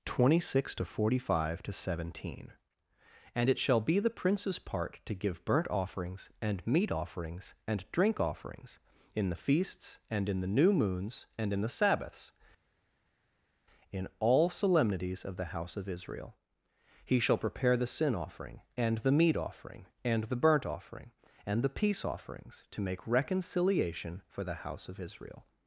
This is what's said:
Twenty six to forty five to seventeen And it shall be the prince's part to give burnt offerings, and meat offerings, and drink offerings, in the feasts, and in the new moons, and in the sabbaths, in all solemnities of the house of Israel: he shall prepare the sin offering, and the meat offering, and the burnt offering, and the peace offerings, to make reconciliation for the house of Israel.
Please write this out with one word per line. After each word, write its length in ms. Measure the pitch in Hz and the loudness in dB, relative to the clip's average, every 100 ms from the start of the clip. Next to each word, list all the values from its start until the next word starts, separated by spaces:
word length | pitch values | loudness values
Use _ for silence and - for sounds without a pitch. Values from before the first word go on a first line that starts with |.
Twenty 460 | - - 127 170 - | -4 4 6 6 4
six 240 | 135 135 | 0 0
to 100 | - | -4
forty 440 | 101 - 107 127 - | -4 0 2 2 2
five 340 | 85 80 87 | 0 0 -2
to 80 | - | -6
seventeen 800 | 98 - 82 85 - 85 - 82 - _ _ _ _ _ - - | -6 -2 -2 -4 -6 -8 -10 -14 -20 _ _ _ _ _ -20 -8
And 140 | 123 120 | 0 2
it 100 | 127 | 2
shall 200 | - 120 | 4 2
be 200 | 113 185 | 4 2
the 100 | 220 | 2
prince's 500 | - 180 202 202 180 | 0 0 2 0 -4
part 400 | - 90 85 - | -4 -2 -4 -6
to 80 | - | -8
give 320 | 95 101 87 | -2 -2 -2
burnt 240 | - 135 170 | 2 2 2
offerings, 600 | 98 92 - 90 92 - - | -2 -2 -4 -6 -8 -14 -6
and 240 | 107 95 | -2 -2
meat 260 | - 147 208 | 0 0 2
offerings, 640 | 80 82 - 82 87 - - - | -2 -4 -6 -6 -8 -12 -12 -4
and 220 | 104 - | -4 -2
drink 280 | - 208 - | 0 2 2
offerings, 600 | 82 73 - - - - _ _ _ | -2 -2 -10 -12 -16 -20 _ _ _
in 160 | - 95 | -2 0
the 60 | |
feasts, 640 | 90 - 151 190 - - - _ | 0 2 2 0 -6 -12 -14 _
and 180 | 107 98 | -2 0
in 120 | 95 | 0
the 60 | 92 | 0
new 260 | 107 180 | 4 4
moons, 540 | 190 104 92 101 - - - | 4 2 0 -4 -8 -14 -4
and 140 | 107 | -2
in 80 | 98 | 0
the 80 | 110 | -2
sabbaths, 640 | - 208 160 - - - _ - _ _ _ _ _ _ _ _ _ _ _ _ _ _ | 2 2 2 -2 -10 -14 _ -20 _ _ _ _ _ _ _ _ _ _ _ _ _ _
in 180 | 95 92 _ | -6 -6 _
all 300 | 113 131 165 | 4 4 4
solemnities 760 | - 196 170 113 92 90 92 | 2 2 4 4 0 -2 -4
of 140 | - 92 | -6 -6
the 160 | 85 | -4
house 240 | 90 82 - | -4 -4 -6
of 100 | 98 | -6
Israel: 480 | 90 - - - - _ _ _ _ _ _ | -8 -8 -10 -10 -16 _ _ _ _ _ _
he 140 | - 127 | 0 0
shall 180 | - 113 | 4 2
prepare 400 | 107 - 127 123 | 2 0 2 2
the 80 | |
sin 300 | 120 - 151 | 0 0 0
offering, 480 | 98 80 - 64 57 _ | 0 -4 -8 -12 -12 _
and 220 | - 117 113 | -2 0 2
the 120 | 135 | 4
meat 260 | 143 170 92 | 6 4 2
offering, 480 | 80 - - - 90 _ | -2 -8 -14 -14 -18 _
and 200 | 120 113 | 0 0
the 120 | 110 123 | 0 2
burnt 280 | 160 151 | 4 4
offering, 460 | 90 - - - - _ _ _ | 0 -6 -8 -14 -14 _ _ _
and 160 | - 107 | 0 2
the 80 | 135 | 2
peace 360 | - 208 202 | 2 0 0
offerings, 640 | 87 - - - - - - | -2 -4 -8 -12 -12 -18 -12
to 100 | - | -4
make 260 | 95 92 - | -2 -4 0
reconciliation 1160 | 120 143 190 175 180 185 185 90 82 - 90 _ | 0 2 -2 0 0 2 2 0 -2 -8 -8 _
for 160 | - | -8
the 220 | 87 82 | -6 -6
house 240 | 80 78 - | -6 -8 -8
of 100 | 92 | -10
Israel. 460 | 87 - - - _ _ | -10 -10 -14 -14 _ _